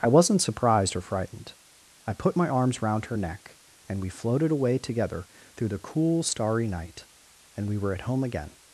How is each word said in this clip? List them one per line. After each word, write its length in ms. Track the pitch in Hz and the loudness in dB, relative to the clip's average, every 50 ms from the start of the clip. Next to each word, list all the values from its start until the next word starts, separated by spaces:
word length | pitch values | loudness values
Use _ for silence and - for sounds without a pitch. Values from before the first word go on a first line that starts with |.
I 60 | - | 4
wasn't 340 | 120 123 160 175 - 214 180 | 8 8 8 8 8 4 2
surprised 540 | - - 110 - - 120 110 107 98 95 - | 2 0 -2 2 4 4 4 4 4 2 -2
or 60 | 92 | -6
frightened; 520 | 90 - 101 95 92 - - - - - - - - - - - - - - - - | -6 -4 -4 -4 -4 -6 -10 -16 -16 -18 -20 -20 -20 -20 -20 -20 -20 -20 -20 -10 -8
I 60 | - - | -8 -6
put 220 | - - 190 180 | 0 -2 0 2
my 140 | 180 175 - | 2 0 2
arms 320 | 139 127 127 127 123 - | 2 2 2 2 0 0
round 240 | 113 107 107 110 110 | 0 0 0 -2 -2
her 120 | - 117 | -4 -4
neck; 420 | 107 95 82 95 - - - - - - - - - - | -4 -4 -4 -6 -10 -14 -20 -20 -20 -20 -20 -20 -20 -10
and 120 | - 98 98 | -8 -6 -6
we 80 | 95 92 | -6 -6
floated 400 | - - - 117 120 139 160 156 | -8 -4 -2 0 2 2 2 2
away 260 | 156 143 131 120 127 | 2 2 2 2 0
together 500 | 127 - - 117 117 107 90 87 85 92 - - - - - - | 0 -2 -2 -2 -2 -2 -2 -2 -8 -10 -12 -20 -20 -20 -20 -6
through 120 | - 120 | -4 -4
the 100 | 107 101 | -2 -2
cool 460 | 90 - - - 156 160 165 165 165 165 | -6 -8 -6 -2 0 2 2 2 0 0
starry 440 | - - - 110 107 110 117 117 | -2 -2 -2 0 0 2 0 0
night; 380 | 107 92 85 82 87 - - - - - - - - - - - - - | -2 -4 -6 -8 -10 -14 -20 -20 -20 -20 -20 -20 -20 -20 -20 -20 -14 -8
and 120 | - 104 | -6 -4
we 80 | 104 104 | -2 -2
were 180 | 104 98 98 95 | -2 0 -2 -2
at 80 | 90 | -2
home 220 | - 123 131 131 135 | -4 -2 -2 -2 -2
again. 280 | 123 - 85 73 78 - - - - | -2 -4 -6 -8 -8 -16 -20 -20 -20